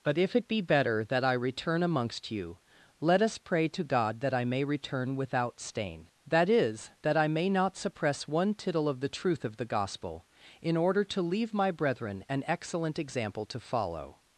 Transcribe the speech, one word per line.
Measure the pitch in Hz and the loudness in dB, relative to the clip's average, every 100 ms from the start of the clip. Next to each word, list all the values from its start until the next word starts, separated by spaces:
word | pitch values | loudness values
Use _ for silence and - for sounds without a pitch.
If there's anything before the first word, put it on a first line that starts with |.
But | 151 151 | 0 2
if | 185 | 2
it | 247 - | 2 0
be | 220 | -4
better | 175 147 123 110 | 4 4 4 0
that | 110 127 | 2 2
I | 131 | 2
return | 127 123 131 - 165 | 2 0 -2 -2 0
amongst | 175 151 117 - - | 2 2 0 -4 -6
you, | 107 85 85 _ - - _ | -6 -6 -10 _ -20 -20 _
let | 151 190 | 2 4
us | 220 - | 2 -2
pray | - 170 160 | -2 0 2
to | - | -2
God | 147 127 110 113 | 0 2 2 0
that | 135 | -2
I | 123 | 0
may | 123 127 | 0 0
return | 143 147 - 135 127 | 0 -2 -2 -4 -2
without | 135 131 131 120 - | -4 -2 0 -2 -6
stain, | - - 98 80 85 _ | -8 -6 -6 -8 -16 _
that | - 160 180 | 0 2 4
is, | 226 127 110 - _ | 4 2 -2 -14 _
that | 151 156 | 0 2
I | 156 | 2
may | 156 185 | 2 2
not | 190 190 - | 2 0 -2
suppress | 196 - 151 139 - | -8 0 0 0 -2
one | 151 196 | 0 0
tittle | 208 - 165 151 | 0 -2 0 0
of | 127 | 0
the | 139 | -4
truth | - 185 165 | -2 0 0
of | 120 107 | -4 -6
the | |
gospel, | 117 110 98 - 90 80 _ _ - - | -2 -2 -2 -6 -10 -10 _ _ -20 -8
in | 165 165 | -2 2
order | 175 196 | 2 2
to | 202 202 | 0 -2
leave | 170 196 226 | 0 0 -2
my | 208 196 | 0 0
brethren | 170 147 123 110 98 - | 2 0 0 -4 -8 -4
an | 135 135 | -4 -2
excellent | 175 - 170 160 156 | -4 -2 -4 -2 -4
example | 143 131 107 110 107 | -4 -2 -4 -4 -8
to | 117 | -8
follow. | - 120 95 82 69 - _ | -4 -2 -2 -4 -10 -16 _